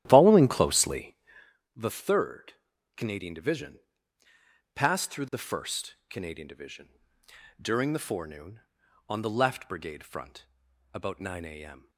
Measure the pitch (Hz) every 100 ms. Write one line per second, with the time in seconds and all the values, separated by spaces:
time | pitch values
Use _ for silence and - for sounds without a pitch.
0 | - 135 190 214 131 - 76 - - 67
1 | - _ _ - - _ _ - 110 -
2 | - 196 76 60 - _ _ _ _ -
3 | 113 101 90 82 101 156 71 73 _ _
4 | _ _ _ _ _ _ _ - 143 190
5 | - - 139 127 - 82 - - - -
6 | _ - 87 80 73 73 69 - 71 _
7 | _ _ - - - - 98 113 139 151
8 | - 98 78 73 80 110 _ _ _ _
9 | _ 107 110 110 131 - - 90 80 73
10 | - 73 62 - _ _ _ _ _ 101
11 | 98 92 95 90 82 76 76 67 _